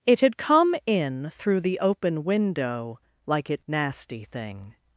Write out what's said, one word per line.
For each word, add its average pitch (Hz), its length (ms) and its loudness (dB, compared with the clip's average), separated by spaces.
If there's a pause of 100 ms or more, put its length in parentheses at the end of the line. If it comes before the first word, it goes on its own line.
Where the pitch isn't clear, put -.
It 240 160 6
had 254 160 4
come 339 380 4 (100)
in 147 440 -2
through 196 320 -2
the 185 180 -2
open 180 440 0
window 143 760 -2 (280)
like 147 220 0
it 147 180 -4
nasty 139 580 -6
thing. 107 500 -12 (220)